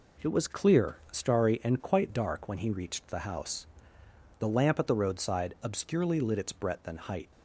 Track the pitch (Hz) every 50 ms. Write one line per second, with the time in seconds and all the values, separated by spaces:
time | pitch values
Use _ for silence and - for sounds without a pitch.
0 | _ _ _ - - 156 170 170 160 - - - - 202 196 131 98 76 - -
1 | - - - - - - 120 117 113 110 113 - - 120 127 123 - - - 190
2 | 196 - - 123 110 87 76 - - - 101 85 98 113 101 95 90 85 - -
3 | - - 87 85 - 101 90 78 - - - - - - - - - - - -
4 | - - - - - - - _ 110 110 110 123 139 151 156 - 151 - 123 107
5 | 101 95 92 92 - - 95 90 87 90 - _ - 104 101 - - - 165 170
6 | 180 175 165 156 131 110 110 101 95 - - - 101 92 87 - - 90 82 80
7 | - - 101 87 - _ - -